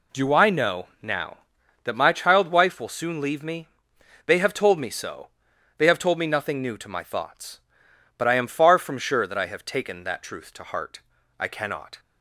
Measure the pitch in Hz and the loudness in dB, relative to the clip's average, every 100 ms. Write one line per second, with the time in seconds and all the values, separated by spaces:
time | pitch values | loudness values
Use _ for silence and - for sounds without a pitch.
0 | _ 131 135 147 214 170 113 90 - _ | _ -4 2 4 4 4 -2 -2 -10 _
1 | 107 95 80 - _ _ _ _ - 113 | -6 -6 -6 -12 _ _ _ _ -8 2
2 | 147 170 175 190 170 175 185 - 113 - | 2 4 4 4 4 2 2 0 -12 -8
3 | 165 160 143 147 156 165 160 _ _ _ | -6 -4 -6 -6 -8 -12 -14 _ _ _
4 | _ - - 175 196 - 208 175 117 - | _ -14 2 4 4 4 4 4 -2 -8
5 | 87 65 - _ _ _ _ _ 156 170 | -10 -12 -18 _ _ _ _ _ 4 4
6 | 180 165 165 151 147 139 127 104 104 90 | 2 0 0 -2 -2 -4 -6 -8 -10 -10
7 | 85 98 80 _ - - _ _ _ _ | -6 -8 -8 _ -18 -18 _ _ _ _
8 | _ _ 117 123 120 - 165 175 - 131 | _ _ 2 2 0 4 6 6 2 -8
9 | - 131 95 98 92 98 - 135 - 90 | -2 -2 -2 -4 -6 -8 -8 -8 -8 -10
10 | 90 90 - 90 - - - 90 76 - | -8 -10 -10 -16 -16 -20 -10 -10 -10 -16
11 | _ _ _ _ 95 - 104 82 - - | _ _ _ _ -8 -6 -8 -8 -12 -20
12 | _ _ | _ _